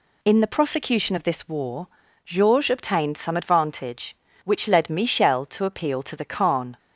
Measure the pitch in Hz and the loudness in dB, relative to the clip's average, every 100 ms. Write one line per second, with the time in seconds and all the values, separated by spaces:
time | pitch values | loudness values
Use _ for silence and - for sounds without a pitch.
0 | _ _ 208 220 214 - 294 302 - 226 | _ _ 2 4 4 2 0 -2 -2 -2
1 | - 180 - 160 - 156 131 127 180 _ | 0 -2 -2 -4 -6 -6 -4 -8 -12 _
2 | _ _ - 175 208 254 294 - - 180 | _ _ -6 2 4 4 2 -4 0 0
3 | 147 151 - 170 - 175 156 - 127 123 | 0 -4 -4 -4 2 2 2 -4 -10 -10
4 | - - _ _ - - - 180 156 165 | -14 -16 _ _ -2 0 4 4 2 -2
5 | 233 - 180 127 139 - 190 - 156 131 | -2 2 2 2 -4 -6 -6 -4 -4 -4
6 | 135 151 147 - 190 135 123 120 _ | -6 -12 -10 -2 0 0 -4 -14 _